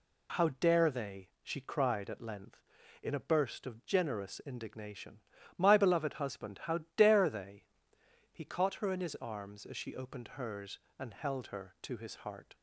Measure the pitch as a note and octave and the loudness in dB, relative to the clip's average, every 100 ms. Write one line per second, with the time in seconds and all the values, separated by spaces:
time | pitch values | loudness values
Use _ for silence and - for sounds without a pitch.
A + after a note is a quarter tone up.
0 | _ _ _ - E3 C3 E3+ E3+ E3 B2+ | _ _ _ 2 2 4 4 6 4 2
1 | G#2 G2 F#2 _ - C#3 - - C3 G#2+ | -6 -8 -14 _ -8 -8 -4 0 2 2
2 | G2+ A2 A2+ G#2 G2 - _ _ - - | -4 -8 -8 -8 -12 -20 _ _ -20 -8
3 | B2+ C3+ - D#3+ C#3 - C3 A2+ - F#3+ | -4 -4 2 2 2 -4 -10 -10 0 2
4 | E3 A2 G2 - - B2 A2 A2 G#2 G#2 | 2 -2 -4 -8 -10 -8 -8 -8 -10 -10
5 | - A#2+ _ - - - F#3 G#3 F#3+ F3 | -14 -16 _ -20 -18 2 6 8 6 4
6 | D3+ - C#3 - B2+ - - E3 D#3+ - | 0 -4 -6 -4 -10 -8 -4 -4 -4 6
7 | G#3+ G#3+ F3 G#2+ G2 G#2 _ _ _ _ | 8 8 4 0 -8 -16 _ _ _ _
8 | _ _ _ - D3+ - F#3+ - G3+ F#3 | _ _ _ -14 -10 0 0 0 -4 -2
9 | F3 - A#2+ G#2 G2+ G#2 - - - C3 | -4 -4 -6 -6 -8 -12 -10 -8 -6 -8
10 | C3 B2+ A#2 - A#2+ G#2 G2+ - _ - | -8 -8 -10 -8 -6 -6 -8 -14 _ -12
11 | B2+ - D3 C3+ A#2 G2+ F#2 _ - A#2 | -10 -6 -4 -4 -6 -8 -10 _ -10 -8
12 | A2 - - G2+ - - | -8 -8 -10 -10 -16 -20